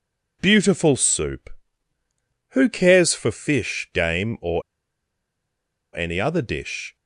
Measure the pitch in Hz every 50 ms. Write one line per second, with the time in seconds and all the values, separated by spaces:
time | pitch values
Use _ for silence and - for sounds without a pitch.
0 | _ _ _ _ _ _ _ _ - 185 214 214 - 202 170 - - 156 135 -
1 | - - - - 78 71 67 - _ - - - _ _ _ _ _ _ _ _
2 | _ _ _ _ _ _ _ _ _ _ _ 262 269 220 - - 185 180 185 185
3 | 175 - - - - 127 - - - - 147 123 90 - - - - _ _ 90
4 | 85 82 82 87 101 113 113 - - 85 85 82 - _ _ _ _ _ _ _
5 | _ _ _ _ _ _ _ _ _ _ _ _ _ _ _ _ _ _ - 85
6 | 85 82 85 90 104 156 165 175 127 - 82 69 65 - - - - - _ _
7 | _